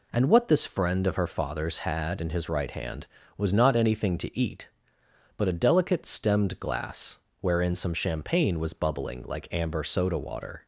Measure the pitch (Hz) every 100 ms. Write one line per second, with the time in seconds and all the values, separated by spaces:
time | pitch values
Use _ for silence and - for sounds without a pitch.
0 | _ 123 135 226 233 156 - - 90 92
1 | 92 85 85 - 71 71 80 - - 78
2 | 80 90 82 85 80 76 69 - 58 57
3 | - - - - 101 104 127 120 113 107
4 | 101 85 - - 123 95 - _ _ _
5 | _ _ _ - 95 87 120 175 180 170
6 | - - 107 104 98 98 - 62 110 -
7 | - - _ _ 92 87 90 87 90 82
8 | 95 78 - 180 131 82 78 - 80 69
9 | 60 62 67 69 - 85 82 78 73 -
10 | 92 82 67 57 - -